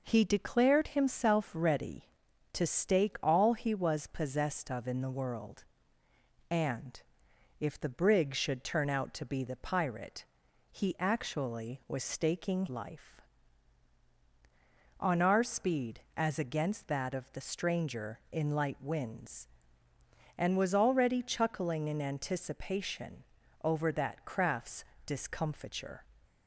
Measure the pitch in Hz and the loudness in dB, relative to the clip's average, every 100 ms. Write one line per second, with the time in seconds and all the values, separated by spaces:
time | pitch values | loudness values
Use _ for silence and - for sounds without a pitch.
0 | - 226 208 202 - - 254 294 302 285 | 4 4 6 2 2 4 6 6 4 0
1 | 269 - 226 214 208 160 165 143 104 69 | 0 2 4 4 2 0 2 2 -2 -10
2 | - _ _ _ _ - 170 - - 190 | -16 _ _ _ _ -2 0 0 2 4
3 | 202 - 156 170 220 226 226 208 175 156 | 4 0 2 6 4 4 -2 0 2 0
4 | - - 147 143 147 - - 123 120 127 | -4 -4 -2 0 0 -2 -6 -4 -2 -2
5 | 131 131 131 117 104 - - _ _ _ | -2 -2 -2 -4 -8 -14 -20 _ _ _
6 | _ _ _ _ _ 170 151 117 135 - | _ _ _ _ _ 0 2 -2 -8 -16
7 | - _ _ _ _ _ 151 - 147 127 | -20 _ _ _ _ _ -4 -2 -6 2
8 | 185 208 143 135 - 127 - 165 143 139 | 4 6 4 -2 -2 -2 -2 -2 0 0
9 | 123 - 135 135 123 127 - 185 147 107 | -2 -6 -4 -4 -4 -6 -2 0 0 -4
10 | - - - _ _ _ _ - 190 - | -10 -14 -18 _ _ _ _ -2 -2 0
11 | 185 233 - - 131 113 113 135 - - | 0 0 -2 -4 -2 -4 -6 -10 -6 -6
12 | - - 160 180 - 185 190 123 101 - | -4 0 0 0 -2 -2 -2 -4 -8 -12
13 | - - _ _ _ _ _ _ _ _ | -18 -20 _ _ _ _ _ _ _ _
14 | _ _ _ _ _ _ _ _ _ - | _ _ _ _ _ _ _ _ _ -4
15 | 190 175 180 214 240 - 185 156 120 - | 0 4 6 4 2 -2 0 0 -2 -8
16 | - - 156 147 131 151 170 208 - 139 | -12 -2 -2 0 -2 0 0 -2 -4 -2
17 | 127 135 123 - - - 175 170 156 120 | -2 -6 -8 -12 -10 -2 0 0 0 -4
18 | 107 113 _ 160 147 147 143 - 131 160 | -6 -10 _ -2 0 0 -2 -4 -4 -4
19 | 117 113 110 - - - _ _ _ _ | -4 -8 -14 -16 -18 -20 _ _ _ _
20 | _ _ - - 180 190 190 196 226 262 | _ _ -20 -2 0 2 2 4 4 4
21 | 247 247 240 - 226 - 175 160 151 151 | 4 2 -2 0 0 0 -2 0 -2 -2
22 | 139 139 - 185 - - - 196 - - | -2 -4 -4 -4 -4 -8 -4 -4 -4 -8
23 | - - - _ _ _ 156 156 160 147 | -10 -14 -20 _ _ _ 0 2 0 0
24 | 131 - - - 180 123 - - - - | -2 -4 -6 0 2 0 -6 -16 -16 -18
25 | - 139 - - 156 143 - - - - | -6 -6 -6 -4 -4 -4 -10 -10 -10 -14
26 | - - _ _ | -18 -20 _ _